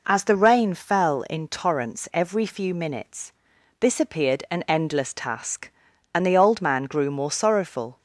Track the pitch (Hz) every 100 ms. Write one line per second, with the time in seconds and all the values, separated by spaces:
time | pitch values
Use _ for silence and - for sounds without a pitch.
0 | - 202 - 202 220 247 214 170 - 196
1 | 170 139 - 160 156 - 180 147 117 -
2 | - 170 170 208 214 - 190 175 165 127
3 | - - - _ _ _ _ _ 247 -
4 | 311 165 135 135 - 175 - 160 160 147
5 | 135 - 127 117 - - - _ _ _
6 | _ 175 180 185 202 226 160 131 135 151
7 | 143 139 143 - 214 214 175 127 117 -